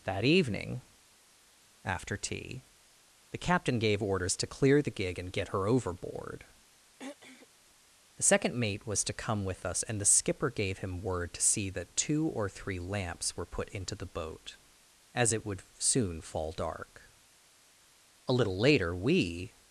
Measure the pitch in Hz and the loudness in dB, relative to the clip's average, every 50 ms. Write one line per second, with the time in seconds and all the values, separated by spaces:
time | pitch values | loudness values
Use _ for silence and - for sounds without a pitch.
0 | - - 92 98 110 135 165 190 170 117 95 - - 113 123 127 - - - - | -4 -4 -2 2 4 6 6 6 4 2 -2 -4 -4 -6 -6 -8 -8 -14 -20 -20
1 | - _ - _ _ _ _ _ _ _ _ _ _ _ _ _ - 98 92 - | -20 _ -20 _ _ _ _ _ _ _ _ _ _ _ _ _ -6 -6 -6 -4
2 | - - 104 98 - - 95 95 85 85 - 131 - - - _ _ _ _ _ | -4 -6 -6 -6 -4 -6 -6 -8 -8 -10 -12 -12 -14 -18 -20 _ _ _ _ _
3 | _ _ _ _ _ _ - - - 170 180 175 - - 127 113 113 110 104 98 | _ _ _ _ _ _ -10 -4 2 2 2 4 4 2 2 4 4 4 4 2
4 | 110 98 98 92 87 - - - - - - - 143 135 139 147 143 - - - | 2 0 0 0 0 0 0 -2 -4 -6 0 4 6 8 8 6 4 2 -4 -4
5 | 95 90 90 90 90 90 - 104 90 - - 101 95 104 127 131 - 90 85 - | -4 -4 -4 -6 -8 -4 -4 -4 -4 -2 -2 0 2 4 2 2 2 0 -6 -6
6 | - - - - - - - - - - - - - _ _ _ _ _ _ _ | -8 -8 -8 -8 -8 -8 -10 -12 -14 -20 -20 -20 -20 _ _ _ _ _ _ _
7 | 254 269 294 _ - 269 262 240 - _ _ _ _ _ _ _ _ _ _ _ | -14 -14 -14 _ -20 -20 -20 -20 -20 _ _ _ _ _ _ _ _ _ _ _
8 | _ _ _ - - - 196 202 - 202 - 123 120 104 98 - - 110 101 - | _ _ _ 2 4 6 6 6 4 0 0 0 0 0 -2 -4 -4 -2 -2 -2
9 | - - 107 - - - 113 104 98 95 90 - - 90 90 - - - 113 101 | -2 -2 -4 -4 -2 -2 -2 0 0 -2 -4 -4 -4 -4 -2 -2 -4 -2 -4 2
10 | 104 - - - - - 170 - 165 139 - - 104 95 95 - - 95 90 87 | 4 4 4 4 4 0 -2 0 -2 -2 0 0 -2 -2 -2 -4 -6 -6 -6 -4
11 | 98 104 90 87 87 85 - - - - - 113 101 98 95 95 - - - - | -4 -2 -2 -2 -4 -6 -4 0 2 2 2 2 -2 -4 -6 -8 -10 -4 -4 -4
12 | - - 151 151 160 160 - 123 104 95 - - - 101 95 90 87 92 101 104 | 0 0 0 0 0 0 -2 -2 -4 -4 -4 -8 -8 -6 -6 -6 -4 -4 -4 -4
13 | 92 87 85 - - - - - 87 - - - 90 - - 104 92 - 107 - | -4 -4 -6 -6 -6 -6 -4 -6 -10 -6 -6 -6 -6 -6 -6 -8 -8 -8 -8 -8
14 | 98 90 - 92 80 80 - - - - - - _ - _ _ _ _ _ _ | -10 -8 -6 -6 -6 -6 -8 -12 -14 -18 -18 -18 _ -20 _ _ _ _ _ _
15 | _ _ - 123 120 110 113 110 - 107 98 90 - - - - - - - 139 | _ _ -2 0 2 2 2 0 -2 -4 -8 -8 -10 -18 -10 -2 0 2 2 2
16 | 113 90 82 80 - - - 82 78 80 - - 90 80 - - - - - - | 2 0 -2 -8 -10 -8 -6 -4 -4 -4 -4 -4 -4 -4 -4 -8 -12 -14 -16 -20
17 | - - - - _ _ _ _ _ _ _ _ _ _ _ _ _ _ _ _ | -20 -20 -20 -20 _ _ _ _ _ _ _ _ _ _ _ _ _ _ _ _
18 | _ _ _ _ _ - 127 127 120 98 92 92 113 143 151 117 90 85 87 90 | _ _ _ _ _ 2 4 4 4 2 2 4 6 6 6 6 4 0 -2 0
19 | 92 131 175 190 110 85 85 85 92 - - - - _ | 2 2 4 4 2 0 -2 -6 -8 -10 -14 -20 -20 _